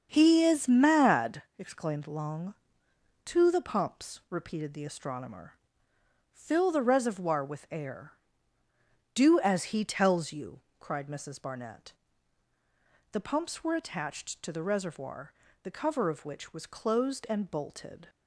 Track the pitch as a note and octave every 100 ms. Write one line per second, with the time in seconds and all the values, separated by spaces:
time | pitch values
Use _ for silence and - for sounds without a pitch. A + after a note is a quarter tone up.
0 | _ D4+ D#4+ E4 E4 D4+ - B3 D4 D#4
1 | B3+ C#3+ A#2 C#3 _ - F#3 - D#3+ D3
2 | D3 D3+ D3+ D#3 F3+ - _ _ _ _
3 | _ _ - E4+ F4 E4+ - G#3 E3 _
4 | - - _ E3+ - D#3+ D3+ D3 D3 -
5 | C#3+ B2+ B2+ F#2+ E2 _ _ _ _ _
6 | _ _ _ _ - D#4+ F#4 D#4+ A#3+ C4+
7 | A#3+ F#3+ F3 D3+ C#3 D3 - D#3 C#3 A#2+
8 | D3 _ _ _ _ _ _ _ _ _
9 | _ - C#4+ E4+ G3+ F3+ - A3 G#3+ -
10 | G3 F3+ D3+ D3+ G#2+ - _ _ - D3
11 | C#3+ D3 - C3+ C3+ B2+ A#2+ - - _
12 | _ _ _ _ _ _ _ _ _ _
13 | _ G#3+ - D4 E4+ - D#4+ E4 - F3
14 | D3 - - - - D#3+ E3+ G3+ F#3 C#3+
15 | C3 - C#3+ _ _ _ F#3+ - D4+ D4+
16 | F3+ D3 D3+ D3 - D#3+ - - A3 A3+
17 | C4+ C4 - G#3+ F#3+ D#3 C#3+ - - G#2
18 | E3 _